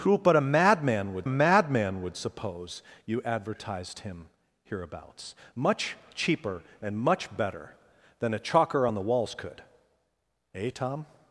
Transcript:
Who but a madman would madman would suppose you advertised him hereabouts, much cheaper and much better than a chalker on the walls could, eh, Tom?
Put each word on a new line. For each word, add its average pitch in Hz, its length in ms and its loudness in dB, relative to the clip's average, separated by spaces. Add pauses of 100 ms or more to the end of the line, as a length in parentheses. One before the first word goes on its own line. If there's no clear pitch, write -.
Who 202 160 4
but 170 180 6
a 151 60 8
madman 139 720 4
would 95 160 -4
madman 135 760 4
would 90 160 -8
suppose 90 640 -8 (240)
you 113 160 -2
advertised 104 760 -6
him 87 300 -14 (360)
hereabouts, - 720 -12 (200)
much 170 420 -2 (180)
cheaper 101 480 -4 (180)
and 104 160 -6
much 143 400 -2
better 90 380 -6 (460)
than 117 120 -2
a 104 60 -4
chalker 147 480 2
on 110 100 0
the 101 60 -4
walls 110 340 -2
could, - 280 -14 (920)
eh, 127 160 -6
Tom? 139 360 -8 (240)